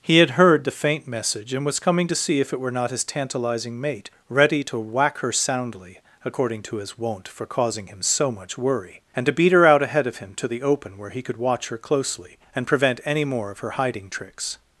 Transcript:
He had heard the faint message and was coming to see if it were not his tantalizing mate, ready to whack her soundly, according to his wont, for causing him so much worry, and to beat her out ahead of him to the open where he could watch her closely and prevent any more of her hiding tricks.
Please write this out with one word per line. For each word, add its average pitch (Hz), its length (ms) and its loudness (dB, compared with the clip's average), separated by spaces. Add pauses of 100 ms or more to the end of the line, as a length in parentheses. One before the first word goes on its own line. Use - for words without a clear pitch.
He 165 140 4
had 165 140 8
heard 156 320 6
the 135 80 -2
faint 147 360 -2
message 113 460 -6
and 135 100 -4
was 143 160 -4
coming 175 280 2
to 170 80 -2
see 147 240 0
if 135 120 0
it 135 80 -4
were 131 120 -4
not 123 180 -2
his 123 140 -4
tantalizing 120 760 -4
mate, 143 300 -6 (200)
ready 143 340 4
to 127 160 -6
whack 120 400 0
her 123 120 -2
soundly, 107 680 -4 (260)
according 113 380 -2
to 113 140 -8
his 101 200 -10
wont, 110 300 -6
for - 180 -10
causing 110 420 -2
him 98 140 -16
so 135 300 0
much 98 260 -12
worry, 117 460 -4 (120)
and 123 120 0
to 147 40 2
beat 170 200 4
her 180 140 8
out 147 180 8
ahead 127 240 0
of 117 100 -6
him 98 180 -14
to - 120 -4
the 120 160 -6
open 139 340 -2
where 101 140 -14
he 127 100 -8
could 120 160 -8
watch 120 320 -2
her 117 80 -8
closely - 640 -4 (160)
and 127 120 -4
prevent 131 380 2
any 147 200 -2
more 117 260 -4
of 98 80 -16
her 110 120 -6
hiding 107 380 -4
tricks. - 480 -10 (240)